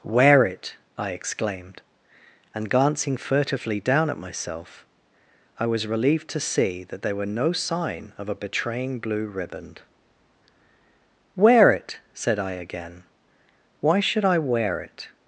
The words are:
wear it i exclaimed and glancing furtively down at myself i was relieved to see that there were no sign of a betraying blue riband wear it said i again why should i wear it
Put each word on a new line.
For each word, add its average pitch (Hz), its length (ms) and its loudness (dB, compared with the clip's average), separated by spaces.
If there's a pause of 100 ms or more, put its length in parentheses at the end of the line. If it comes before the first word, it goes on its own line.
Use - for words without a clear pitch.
wear 127 420 6
it - 320 -8 (200)
i 101 140 -4
exclaimed 92 680 -8 (720)
and 110 140 -4
glancing 139 480 0
furtively 135 640 -2
down 147 300 0
at - 80 -6
myself 87 680 -12 (760)
i 117 80 0
was 110 200 -2
relieved 123 420 0
to 151 100 -6
see 95 460 0
that 98 180 -10
there 104 120 -2
were 101 100 -2
no 117 280 0
sign 123 640 -4
of 101 100 -8
a 101 80 -4
betraying 123 640 -6
blue 107 280 -4
riband 87 540 -10 (1500)
wear 208 360 8
it - 280 -4 (140)
said 107 260 -2
i 95 140 -4
again 87 500 -10 (760)
why 165 180 4
should 202 260 0
i 180 140 4
wear 117 400 0
it - 300 -14 (180)